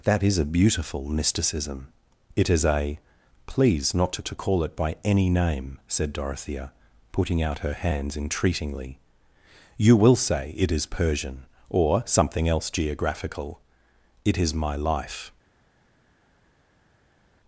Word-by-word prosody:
"That 105 -1 +2
is 100 -3 +3
a 80 - +2
beautiful 80 -3 +1
mysticism, 75 -2 -1 0.4
it - - +2
is 85 -2 +4
a," 75 -1 0 0.5
"Please 105 - +2
not 90 0 +1
to - - -5
to - - -6
call 95 -4 0
it 75 - -6
by 80 0 -3
any 100 -2 +3
name," 80 -7 -1
said 75 -2 -1
Dorothea, 70 -1 -7 0.4
putting 90 -3 0
out 75 -2 -3
her 75 - -2
hands 70 -3 -3
entreatingly. 75 -4 -3 0.8
"You 115 +2 +8
will 120 +5 +8
say 75 - -1
it 95 -2 0
is 80 -1 0
Persian, 70 -6 -3 0.2
or - - +2
something 80 - +2
else 80 0 0
geographical. 75 -4 -4 0.6
It 105 - +1
is 85 -3 +1
my 75 -2 -3
life. 75 -2 -4
80 Hz, 130 wpm, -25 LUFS, 70-90 Hz, 0.8 s, You